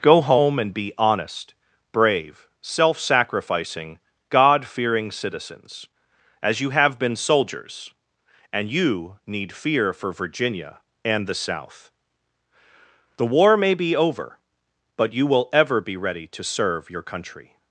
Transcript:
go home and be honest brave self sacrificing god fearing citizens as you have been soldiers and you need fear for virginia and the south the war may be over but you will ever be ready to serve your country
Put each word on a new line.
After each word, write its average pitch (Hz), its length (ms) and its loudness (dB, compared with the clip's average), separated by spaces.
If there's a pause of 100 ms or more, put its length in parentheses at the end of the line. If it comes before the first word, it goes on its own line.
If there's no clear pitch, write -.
go 160 200 8
home 143 360 4
and 104 160 -2
be 104 240 -6
honest 107 560 0 (380)
brave 101 560 0 (140)
self 160 380 0
sacrificing 87 1000 -2 (300)
god 139 360 4
fearing 117 460 -4
citizens - 720 -12 (560)
as 110 180 -2
you 135 120 -4
have 143 260 2
been 120 180 -2
soldiers - 760 -2 (580)
and 104 180 -4
you 104 480 -2 (100)
need 101 240 -8
fear 120 420 -2
for 98 180 -6
virginia 90 680 -6 (260)
and 107 220 -2
the 95 80 -4
south - 560 -10 (1300)
the 120 100 0
war 180 280 6
may 196 200 2
be 170 200 -2
over 147 440 -4 (580)
but 113 160 0
you 131 140 0
will 127 260 2
ever 139 280 4
be 92 160 -8
ready 87 300 -6
to - 160 -14
serve 87 460 -4
your 85 140 -10
country - 480 -14 (180)